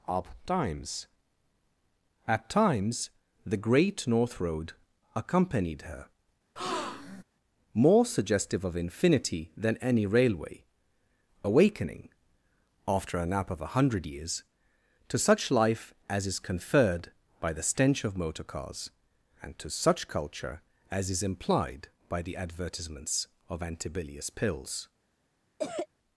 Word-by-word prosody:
up 90 0 -2 0.2
times 180 - -2 1.2
At 110 0 0
times 120 - +2 0.3
the 110 - -1
Great 135 - +3
North 120 +1 +2
Road 80 -1 -4 0.4
accompanied 95 - +1
her, - - -13 1.7
more 175 - +8
suggestive 105 - 0
of 90 -2 -3
infinity 85 - +2
than 110 +3 +1
any 120 -4 +2
railway, 110 -4 +2 0.8
awakening, - - +4 0.8
after 95 -3 0
a 85 - -1
nap 95 +1 -1
of - - -6
a 80 - -6
hundred 120 - +2
years, 80 +3 -5 0.6
to - - -1
such 215 +1 +5
life 110 0 +3 0.2
as 100 0 -1
is 95 -1 -2
conferred 90 0 +2 0.3
by 85 - -1
the 80 0 -8
stench 135 0 +4
of 105 -4 -3
motor 80 -3 -5
cars, - - -9 0.5
and - - -14
to - - -10
such - - +2
culture 75 - -6 0.3
as 95 0 -2
is 95 0 0
implied 95 -3 -1 0.2
by 85 0 -3
the 90 0 -9
advertisements 85 -3 -4 0.2
of 85 +1 -7
antibilious 80 -3 -6
pills. - - -4
95 Hz, 115 wpm, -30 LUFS, 85-120 Hz, 1.7 s, more